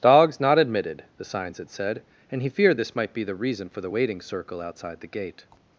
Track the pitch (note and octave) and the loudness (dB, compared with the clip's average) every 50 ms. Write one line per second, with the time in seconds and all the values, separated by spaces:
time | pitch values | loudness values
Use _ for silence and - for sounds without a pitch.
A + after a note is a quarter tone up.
0 | - B2 C3+ D3+ E3 D#3+ C3+ - C#3 C3+ D3+ D#3 D#3 B2 A2+ G#2 E2+ E2 D#2 - | 8 8 8 8 8 6 2 -2 2 4 4 4 4 2 0 -2 -4 -4 -10 -12
1 | - _ _ _ F#2+ - - G2+ F2+ F2+ E2+ - F2 - - - G2 G2+ A2+ - | -16 _ _ _ -12 -8 -8 -8 -8 -8 -10 -14 -16 -14 -10 -6 -6 -6 -6 -6
2 | _ _ _ _ _ _ C3+ C3 B2 C3+ - - G3+ F#3+ D#3 A#2 A2 - - B2 | _ _ _ _ _ _ -8 -6 -6 -6 0 4 4 4 4 2 -2 -4 -4 -4
3 | A2 G2+ _ A2+ G#2+ G2+ G2 F2+ A2+ C3 A#2+ G2 G2 F2+ - G#2 F#2 F#2 F#2+ A2+ | -4 -4 _ -6 -6 -6 -6 -4 -4 -4 -4 -4 -8 -10 -10 -10 -8 -4 -2 0
4 | C3 A2+ G2+ F2+ - - G#2 F#2 E2 - F2+ F2 E2+ E2+ E2 - - E2+ E2 E2 | 0 -2 -2 -8 -10 -8 -8 -8 -8 -8 -10 -10 -10 -10 -10 -10 -12 -12 -12 -12
5 | - E2 - G#2+ G2 F2 D#2+ - - _ - _ _ _ _ | -16 -12 -10 -8 -8 -8 -12 -16 -20 _ -20 _ _ _ _